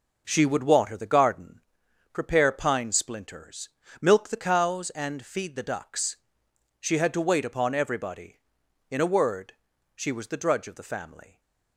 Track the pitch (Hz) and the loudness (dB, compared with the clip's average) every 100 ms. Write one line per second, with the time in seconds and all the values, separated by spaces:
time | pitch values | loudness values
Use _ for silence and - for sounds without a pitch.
0 | _ _ - - 147 143 131 147 104 107 | _ _ -4 2 2 2 6 4 4 -8
1 | 107 143 131 92 85 - _ _ _ _ | 2 4 4 2 -14 -20 _ _ _ _
2 | _ - - 165 139 - 156 131 117 - | _ -10 2 4 4 2 0 0 0 -4
3 | - 110 92 82 - - - _ - - | -4 -10 -12 -18 -18 -16 -18 _ -20 -2
4 | 160 214 - 226 185 180 175 185 175 156 | 4 4 2 -8 0 2 2 -2 -8 -8
5 | 143 143 127 190 185 131 127 123 - - | -8 -8 -8 -8 -8 -8 -6 -8 -8 -6
6 | - - _ _ _ _ _ _ - 156 | -6 -6 _ _ _ _ _ _ -2 0
7 | 165 170 165 170 127 127 123 143 139 117 | 0 0 2 0 0 -2 0 0 -2 -4
8 | 101 90 87 _ _ _ _ _ _ 131 | -6 -10 -16 _ _ _ _ _ _ -2
9 | 170 190 135 95 95 _ _ _ _ - | 2 2 2 -2 -12 _ _ _ _ -8
10 | 151 117 110 151 165 127 101 92 - 107 | -6 -6 -8 -4 0 -2 -4 -18 -10 -10
11 | 80 71 - _ _ _ _ | -10 -18 -20 _ _ _ _